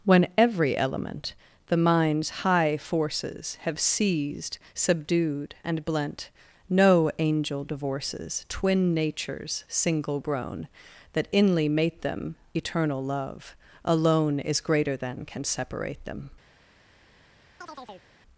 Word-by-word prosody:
When 185 -3 +7
every 210 - +4
element 65 - -3 0.3
The 170 - +3
mind's 160 -2 +3
high 170 -5 +2
forces 155 +1 -3
Have 160 -2 -4
seized, 160 -9 +1 0.2
subdued, 160 -3 0
and 160 -2 -3
blent, 155 -3 -4 0.4
No 185 -4 +6
Angel 155 -2 0
divorces 140 -2 -5
Twin 190 -3 +2
natures 155 -1 -3
single 150 -4 0
grown. 140 -3 -5 0.4
That 155 - -1
inly 190 -6 +5
mate 160 +2 0
them: 165 - -5 0.2
Eternal 160 -5 -1
Love, 135 0 -6 0.3
alone 160 -3 +3
is 145 +1 0
greater 150 -3 +1
than 130 +3 -8
Can 135 -2 -9
separate 130 -2 -4
them. - - -11
155 Hz, 105 wpm, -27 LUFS, 145-170 Hz, 0.4 s, When